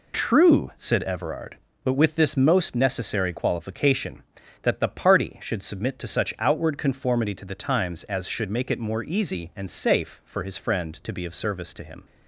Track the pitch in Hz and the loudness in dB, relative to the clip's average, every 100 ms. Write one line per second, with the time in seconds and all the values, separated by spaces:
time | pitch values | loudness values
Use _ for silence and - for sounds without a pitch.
0 | _ - - 247 359 123 65 - - 104 | _ -6 2 6 8 6 2 -4 0 0
1 | - 90 82 65 - - _ _ 131 131 | 0 -4 -4 -6 -10 -16 _ _ -2 2
2 | 139 - 156 - 135 185 - 120 131 - | 2 4 2 4 4 4 2 0 0 2
3 | 107 101 90 82 104 87 - - 143 131 | 0 0 -2 0 -2 -2 -6 0 0 0
4 | - 60 _ - - - 120 - 110 - | -4 -10 _ -20 -20 -2 -2 0 -4 2
5 | 180 185 92 - - 107 - 95 120 - | 4 4 2 -6 -6 -4 -4 -2 -4 -2
6 | - - 101 - 117 156 165 143 147 127 | -2 0 -2 0 0 2 0 0 -2 0
7 | 127 120 104 98 95 98 - 127 90 85 | 0 0 0 -4 -8 -8 -2 0 0 -4
8 | - 95 92 - 98 110 131 120 110 110 | -4 -4 -4 -4 -2 -2 -2 -4 -2 -4
9 | - 190 190 92 85 - 98 - 240 131 | -2 -2 -2 -4 -6 -8 -2 0 2 2
10 | 80 - _ 104 92 - - 98 82 80 | 0 -12 _ -6 -4 -4 -2 -2 -2 -6
11 | - 95 87 - 110 92 87 - 78 - | -8 -6 -6 -4 -4 -4 -8 -10 -14 -14
12 | - _ | -18 _